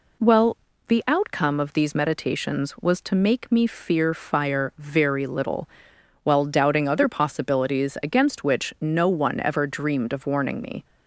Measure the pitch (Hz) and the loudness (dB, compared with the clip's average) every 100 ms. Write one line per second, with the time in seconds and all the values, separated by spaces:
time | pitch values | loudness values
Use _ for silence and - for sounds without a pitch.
0 | _ _ 226 220 226 - _ _ - 233 | _ _ 4 6 4 0 _ _ 0 0
1 | - 330 427 - 147 147 143 156 151 151 | 2 0 0 -2 0 0 -2 0 0 0
2 | 151 156 131 - - 139 139 - 170 180 | -2 -2 -4 -4 -4 -4 -4 -4 -2 -2
3 | - 190 196 247 - 233 233 - - 165 | 0 2 2 0 0 0 0 -4 -2 0
4 | 160 165 - 151 143 139 135 - 147 151 | 0 -2 -2 -2 0 -2 -4 -6 -2 2
5 | 143 139 139 139 139 - - - - _ | 2 0 -4 -4 -4 -4 -8 -20 -20 _
6 | _ _ - 143 147 143 143 151 143 160 | _ _ 2 2 2 2 2 2 0 0
7 | 285 - 147 - 139 135 131 135 139 - | 0 0 -2 -2 -2 0 0 0 -2 -4
8 | 156 247 285 - 147 123 - - 156 165 | -2 0 0 0 -2 0 -2 -4 -2 2
9 | 180 170 135 - - 151 143 - 147 143 | 2 2 0 0 -2 -2 -4 -4 -2 -2
10 | 120 139 139 143 131 131 - - - _ | -2 -4 -2 -2 -2 -6 -8 -12 -14 _